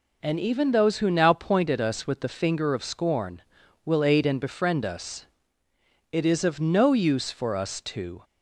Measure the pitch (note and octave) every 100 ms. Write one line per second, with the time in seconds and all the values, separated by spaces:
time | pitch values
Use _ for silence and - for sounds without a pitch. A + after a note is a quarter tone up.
0 | _ _ D3+ D#3+ A3 B3 D4 A#3 G#3+ -
1 | G#3 E3+ E3 E3+ - F#3+ D#3+ B2+ A2+ A2+
2 | - C3+ B2+ - E3+ D#3+ D3+ B2+ - -
3 | E3+ C#3 F#2+ F2+ _ _ _ _ - D#3+
4 | D3 D3+ C#3+ C3+ C3+ - F3 D#3+ G#2+ E2+
5 | - - - _ _ _ _ _ _ _
6 | _ E3 D#3+ E3 F3+ C#3+ D#3+ F3+ C4+ C4
7 | E3 C3 - - A#2 G2 G2 - - A2+
8 | F2+ F2 _ _